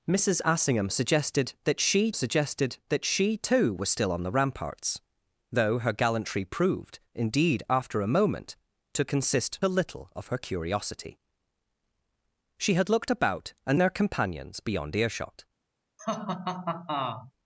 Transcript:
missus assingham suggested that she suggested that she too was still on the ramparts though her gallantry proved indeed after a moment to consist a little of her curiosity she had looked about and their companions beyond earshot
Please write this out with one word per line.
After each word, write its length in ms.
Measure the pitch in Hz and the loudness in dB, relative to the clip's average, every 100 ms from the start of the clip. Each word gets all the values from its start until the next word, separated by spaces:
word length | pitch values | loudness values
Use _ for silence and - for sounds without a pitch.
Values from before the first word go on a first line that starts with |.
| - | 2
missus 340 | 190 - 175 | 2 4 2
assingham 480 | - 165 - 117 98 | 2 2 4 2 2
suggested 600 | - 123 156 - 139 127 - | 0 2 2 2 0 0 -2
that 140 | - 143 | -2 0
she 320 | - 196 220 | 2 4 2
suggested 640 | - 120 156 143 - 139 - _ | 0 0 0 0 0 -2 -2 _
that 140 | 147 | -2
she 320 | - - 196 220 | 0 2 2 0
too 380 | - 254 156 | 2 4 4
was 160 | 90 98 | 2 -2
still 220 | - 101 | 0 0
on 120 | 87 | 0
the 80 | 90 | 0
ramparts 680 | 123 135 - 73 - - - _ _ _ _ _ | 0 0 -2 -10 -6 -6 -6 _ _ _ _ _
though 260 | 120 107 120 | 0 2 2
her 160 | 117 | 0
gallantry 500 | 104 120 113 104 104 | 0 2 2 -2 -4
proved 560 | 95 - 185 131 - - _ | -4 0 0 0 -6 -20 _
indeed 500 | - 113 123 170 117 - | -4 0 2 2 2 0
after 320 | 127 - 110 | -2 0 -2
a 60 | 101 | 2
moment 500 | 156 208 101 - - _ _ _ | 2 2 -2 -8 -20 _ _ _
to 120 | - 139 | -4 0
consist 540 | 139 131 131 - - | 0 2 0 0 -2
a 60 | 190 | 0
little 400 | 185 170 - 67 | 0 -2 -8 -12
of 140 | - - | -12 -6
her 100 | 123 | -6
curiosity 840 | - 90 82 101 - - - - _ _ _ _ _ _ _ _ _ _ _ _ _ _ | -2 -4 0 -2 -2 -6 -12 -16 _ _ _ _ _ _ _ _ _ _ _ _ _ _
she 160 | - | 0
had 160 | 175 190 | 2 2
looked 200 | 220 - | 0 0
about 440 | 247 110 90 - _ | 0 2 0 -8 _
and 140 | - 147 | 0 2
their 100 | 185 | 2
companions 680 | - 202 - 101 78 69 - | 2 -2 0 -2 -4 -10 -8
beyond 360 | - 92 73 | -4 -4 -2
earshot 500 | 98 113 - - - _ _ _ _ _ _ - 214 202 175 180 175 170 165 - 143 127 113 110 _ | 0 0 -2 -10 -12 _ _ _ _ _ _ -6 -6 -6 -6 -6 -6 -6 -6 -6 -4 -4 -6 -14 _